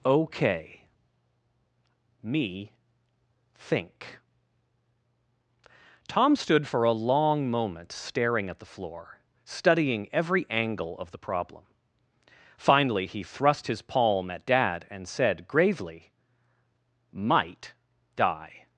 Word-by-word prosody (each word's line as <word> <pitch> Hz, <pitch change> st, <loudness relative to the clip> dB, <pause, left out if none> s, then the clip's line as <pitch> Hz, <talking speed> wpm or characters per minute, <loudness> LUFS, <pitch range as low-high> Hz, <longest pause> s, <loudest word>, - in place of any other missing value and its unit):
"Okay. 145 Hz, +4 st, 0 dB, 1.4 s
Me 105 Hz, -5 st, -4 dB, 0.8 s
think." -, -, -6 dB, 1.9 s
Tom 265 Hz, +8 st, +5 dB
stood 150 Hz, -, +2 dB
for 120 Hz, -3 st, 0 dB
a 115 Hz, -, +5 dB
long 135 Hz, +4 st, +1 dB
moment 100 Hz, -8 st, -4 dB
staring 120 Hz, -5 st, -2 dB
at 85 Hz, -, -11 dB
the -, -, -20 dB
floor, -, -, -13 dB, 0.2 s
studying 140 Hz, -, +1 dB
every 170 Hz, +2 st, +1 dB
angle 110 Hz, -1 st, -2 dB
of -, -, -11 dB
the -, -, -16 dB
problem. -, -, -6 dB, 0.9 s
Finally 120 Hz, -10 st, +4 dB
he 100 Hz, -3 st, -9 dB
thrust 140 Hz, -, +1 dB
his 115 Hz, -3 st, -3 dB
palm 105 Hz, -7 st, +1 dB
at 90 Hz, -, -10 dB
Dad 105 Hz, -10 st, +2 dB
and 95 Hz, -2 st, -13 dB
said 85 Hz, +2 st, -1 dB
gravely: 150 Hz, -, 0 dB, 1.0 s
"Might 100 Hz, -, -1 dB, 0.4 s
die..." -, -, -2 dB
115 Hz, 100 wpm, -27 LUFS, 100-150 Hz, 1.9 s, Tom